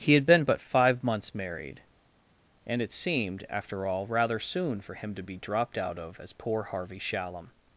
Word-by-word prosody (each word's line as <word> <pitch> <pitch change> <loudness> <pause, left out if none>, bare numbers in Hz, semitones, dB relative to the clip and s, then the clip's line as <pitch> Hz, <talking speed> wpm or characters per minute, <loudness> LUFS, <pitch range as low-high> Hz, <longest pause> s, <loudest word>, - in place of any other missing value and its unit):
He 145 - +7
had 145 -2 +7
been 170 -1 +9
but - - +2
five 125 -1 +4
months 110 -4 -1
married, 85 -8 -8 0.8
and 120 0 -2
it 115 - -3
seemed, 110 - 0
after 100 -1 -5
all, 95 +1 -2
rather 115 -1 +2
soon 140 - -1
for 100 - -13
him 105 -1 -8
to 95 - -8
be 95 0 -11
dropped - - -2
out 85 - -3
of 80 -1 -12
as - - -10
poor 110 -2 -3
Harvey 95 -1 -8
Shallum. 90 -2 -4
105 Hz, 195 wpm, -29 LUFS, 95-125 Hz, 0.8 s, been